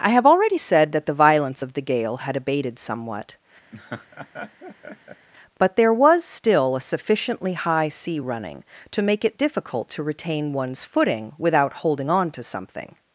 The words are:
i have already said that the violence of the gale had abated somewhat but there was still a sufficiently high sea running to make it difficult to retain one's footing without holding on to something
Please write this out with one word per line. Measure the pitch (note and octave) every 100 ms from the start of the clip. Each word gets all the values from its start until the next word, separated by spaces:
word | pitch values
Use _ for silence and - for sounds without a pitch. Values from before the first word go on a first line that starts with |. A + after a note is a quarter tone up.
i | G#3
have | B3
already | B3+ F4 G#4+ F#4
said | - E3 D3+
that | D#3 D#3
the | C#3+
violence | D3+ D3+ C#3 C3
of | C3
the | C#3+
gale | C3+ B2 A2+ B2
had | C3 C3+
abated | C3 C#3+ C3 A#2
somewhat | - A#2 A#2 G#2 - - _ _ _ A2 - A#2+ _ - - E3 G3+ _ - - - - - - _ - - _
but | F#3+ -
there | A3+
was | A3+ C#4+ E4+
still | - - A#3 F3+ C3 C3
a |
sufficiently | - D3+ - G#3+ - - F#3
high | F3+ F3 D#3+ D#3
sea | - - D#3+
running | B2+ A#2 F#2 C#2 - - -
to | -
make | G3+ G#3+
it | G#3+ -
difficult | D4 - - A#2+ -
to | -
retain | D3+ D3+ E3+ D3+ D3
one's | C#3 C3 C3
footing | - D4+ C#4 A2+ A2 D3
without | E3 D#3 C#3
holding | - D#3+ C#3+ C#3
on | F#3 F3
to | B2+
something | A#2 G2 F#2 - A1+ - _